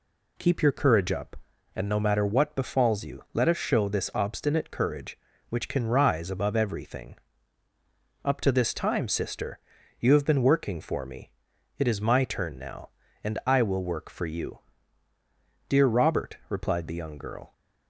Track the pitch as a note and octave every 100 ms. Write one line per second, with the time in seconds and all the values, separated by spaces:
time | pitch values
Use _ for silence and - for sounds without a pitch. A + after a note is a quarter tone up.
0 | _ _ _ _ F3 F3 D3+ - C#3+ A2
1 | F2+ D#2 C2+ - - _ _ - G#2 G#2+
2 | G#2+ G#2 G#2 A2 D3 - A#2+ - A#2+ G#2
3 | D2 B1+ - - C#3 E3+ - A#2+ G2+ G2+
4 | - - G2+ - D3 D#3 - - F#2 D2+
5 | C2 - _ _ _ A#2 - C3+ A2+ B2
6 | C#3 E2 F2+ F#2+ G#2 A2 G#2+ E2+ C#2+ C2+
7 | A#1 - _ _ _ _ _ _ _ _
8 | _ _ - C#3+ - B2 A#2+ - G3 A#3+
9 | A2+ - F2+ - D2+ - _ _ _ _
10 | A#2+ D3 C#3+ C#3+ B2 D#3 - E2+ - D2+
11 | C2 B1+ - _ _ _ _ _ B2 G#2
12 | G#2+ B2+ C3 - E2+ C2 C2 - - _
13 | _ _ G#2+ G#2+ - C3 G#2+ F#2+ F2+ E2
14 | - - E2+ E2 D2 - _ _ _ _
15 | _ _ _ _ _ _ _ C#3 C3+ A2+
16 | D3 D3 - - - G2 - F2 D#2 E2+
17 | D#2+ D2 C2+ G1+ - _ _ _